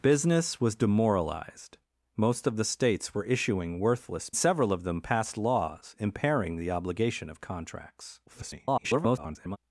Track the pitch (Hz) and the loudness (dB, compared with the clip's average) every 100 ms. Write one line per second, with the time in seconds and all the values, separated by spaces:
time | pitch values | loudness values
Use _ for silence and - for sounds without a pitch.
0 | 131 143 170 165 165 - 117 110 110 104 | 4 4 4 2 0 0 0 2 2 4
1 | 113 98 76 78 - - - - _ _ | 4 2 0 -4 -10 -16 -20 -20 _ _
2 | _ - 107 120 135 110 110 - 127 98 | _ 0 2 2 -2 0 -2 2 2 2
3 | - 104 104 127 - 98 85 87 107 123 | -2 -6 -2 0 2 0 -2 0 2 0
4 | - 85 - - 165 175 113 92 87 85 | -2 -8 -6 0 2 4 2 2 0 -4
5 | - 117 110 - 110 123 80 78 - - | 0 -2 -2 -2 0 0 0 -6 -18 -6
6 | 104 - 143 147 85 82 85 87 90 87 | -4 -2 0 0 0 -4 -4 -4 -4 0
7 | 117 - 80 78 - 90 82 - 73 - | -2 -2 -12 -14 -10 -10 -10 -14 -16 -20
8 | - - _ - - - - 131 - 147 | -20 -20 _ -16 -14 -8 -2 -2 0 2
9 | 175 127 73 80 90 98 _ | 2 0 -2 -10 -10 -12 _